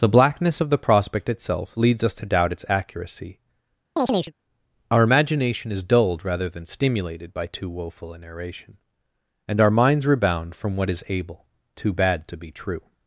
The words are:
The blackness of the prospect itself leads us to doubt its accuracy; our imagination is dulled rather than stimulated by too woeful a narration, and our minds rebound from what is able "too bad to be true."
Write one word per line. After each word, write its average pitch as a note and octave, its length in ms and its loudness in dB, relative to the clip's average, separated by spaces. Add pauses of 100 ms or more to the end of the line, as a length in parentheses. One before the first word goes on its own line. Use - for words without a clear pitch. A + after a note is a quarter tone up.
The A2+ 80 4
blackness C#3+ 500 4
of D3+ 120 0
the C#3+ 80 2
prospect G#2 500 2
itself F#2 480 -6
leads A#2 260 4
us A2+ 120 0
to - 100 -12
doubt F2 280 2
its - 180 -10
accuracy; F#2 680 -6 (1500)
our A#2 140 6
imagination C3 680 0
is F#2+ 140 -4
dulled F#2 400 2
rather F2+ 260 -2
than E2+ 160 -12
stimulated F2 680 -4
by E2+ 140 -6
too F2+ 240 -10
woeful E2+ 420 -10
a E2+ 60 -16
narration, E2+ 600 -14 (680)
and G#2+ 140 -2
our G#2+ 100 8
minds C3 340 4
rebound F#2 520 0
from G2 200 -4
what F#2+ 140 0
is F2 180 -4
able F2 380 -6 (300)
"too G#2 160 -2
bad F2+ 340 0
to F2+ 100 -12
be D#2+ 140 -16
true." E2+ 320 -8 (240)